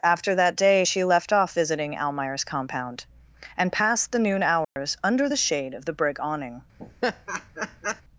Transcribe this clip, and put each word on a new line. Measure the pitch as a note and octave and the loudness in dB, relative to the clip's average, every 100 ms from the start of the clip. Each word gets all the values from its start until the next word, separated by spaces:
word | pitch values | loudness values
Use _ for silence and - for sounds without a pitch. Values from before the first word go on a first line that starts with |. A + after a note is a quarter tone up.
After | F3 E3+ - | 4 2 2
that | F#3 F3+ | 2 2
day | F3 G3 G3 | 4 4 6
she | F#3 F#3+ | 4 0
left | F#3 F3 - | 4 2 4
off | G#3 F3+ | 2 2
visiting | F3 D3+ D#3 D3 - | 0 0 -2 -4 -4
Almayer's | D3 C#3+ C3+ C3+ | -4 -2 -4 -6
compound, | - C#3+ C3 C3+ B2 B2 - - - - - - | -4 -4 -4 -6 -6 -12 -18 -20 -20 -20 -12 -2
and | F3+ | 0
passed | - G#3+ - - | 2 2 2 0
the | A#3+ | 0
noon | G#3+ G3 | 2 2
hours | D#3+ E3 D#3 C#3 C#3 - | 2 2 0 -6 -6 -2
under | F#3+ B3+ C#4 | 0 2 0
the | C#4 | 0
shade | - D3 C3 | 0 -2 -4
of | C3 | -6
the | D3 | -8
brig | D#3 D3 C#3 | 0 -2 0
awning. | D3 D3+ B2+ A#2+ - - - - B3 - - - - - - - G3+ A3 - | -4 -4 -6 -12 -18 -20 -20 -4 -4 -4 -10 -12 -12 -12 -12 -6 -8 -8 -12